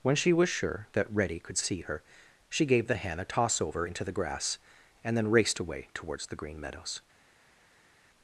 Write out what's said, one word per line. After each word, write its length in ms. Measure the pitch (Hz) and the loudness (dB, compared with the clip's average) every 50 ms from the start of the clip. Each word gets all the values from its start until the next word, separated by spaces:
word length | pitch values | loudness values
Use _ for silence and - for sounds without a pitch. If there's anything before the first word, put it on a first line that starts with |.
When 140 | - 131 143 | 2 2 2
she 180 | 143 - 180 170 | 4 4 4 4
was 160 | 165 180 180 | 4 4 2
sure 380 | - - - 80 - 98 104 - - | 2 -2 -2 -4 -4 -6 -10 -2 -2
that 180 | 110 98 - | -2 0 2
Reddy 280 | 104 104 98 85 85 82 | 2 0 0 0 -2 -8
could 200 | - - 90 - | -10 -4 -4 -4
see 220 | - - 107 87 | -2 -2 -4 -4
her, 220 | - - 76 76 _ - - - - - - _ _ _ | -4 -8 -8 -8 _ -16 -20 -20 -20 -20 -20 _ _ _
she 160 | - - 160 | 0 0 4
gave 220 | 135 127 117 110 | 6 6 4 6
the 80 | - 123 | 2 -2
hen 240 | 92 - 92 80 85 | -2 -2 -6 -6 -6
a 60 | 95 | -6
toss 360 | - - 123 117 113 - - | -2 2 2 2 2 2 0
over 240 | 101 80 73 82 | 0 -2 0 -2
into 220 | 87 87 90 - 104 | -4 -4 -4 -6 -6
the 80 | 98 | -4
grass 460 | 90 101 90 73 69 69 - - - - _ - - - - _ _ _ | -2 -2 -2 -2 -4 -4 -4 -6 -6 -6 _ -20 -20 -20 -20 _ _ _
and 140 | - 117 117 | -4 -2 0
then 140 | 117 110 107 | 0 2 6
raced 280 | 110 117 104 - - - | 6 6 6 6 0 -2
away 300 | 92 80 73 67 - - | -4 -6 -6 -8 -10 -10
towards 340 | _ - - 80 73 69 - | _ -10 -6 -6 -6 -8 -8
the 100 | - - | -10 -10
Green 240 | - 78 76 76 78 | -10 -8 -10 -10 -10
Meadows. 420 | 73 67 - - - - - - _ _ _ _ _ _ _ _ _ _ _ _ _ _ _ _ _ _ _ _ _ _ _ _ | -10 -10 -10 -10 -10 -10 -12 -12 _ _ _ _ _ _ _ _ _ _ _ _ _ _ _ _ _ _ _ _ _ _ _ _